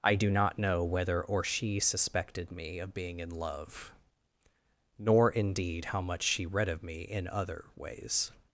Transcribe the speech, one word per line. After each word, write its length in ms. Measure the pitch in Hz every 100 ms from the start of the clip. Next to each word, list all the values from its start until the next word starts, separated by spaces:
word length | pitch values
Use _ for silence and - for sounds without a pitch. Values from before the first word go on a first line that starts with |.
I 120 | -
do 160 | 104 104
not 260 | 98 101 -
know 260 | 98 87
whether 380 | 87 90 90 87
or 220 | - 98
she 380 | - - 110 101
suspected 720 | - - - - 82 - 87
me 280 | 90 80 87
of 140 | 95
being 260 | 95 90 85
in 100 | 85
love, 640 | 82 82 73 78 - - - _ _ _ _ _ _ _ _ _ -
nor 320 | 107 110 117
indeed 560 | 117 101 95 87 82 85
how 160 | 98
much 220 | 90 87
she 220 | - - 87
read 240 | 98 101
of 140 | 80
me 180 | 85 80
in 260 | - 104 90
other 380 | 101 92 82 - -
ways. 560 | 71 - - - - - _